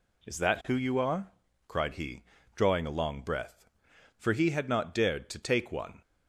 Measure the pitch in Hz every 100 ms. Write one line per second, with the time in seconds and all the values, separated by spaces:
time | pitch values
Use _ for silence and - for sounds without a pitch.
0 | _ _ - 78 87 - - 127 127 127
1 | 127 175 196 _ _ _ - 82 76 71
2 | 71 60 _ _ _ - 101 90 78 76
3 | 80 71 69 71 - _ _ _ _ -
4 | - _ 117 113 165 147 131 117 82 113
5 | 107 71 65 87 - 123 - 76 50 -
6 | _ _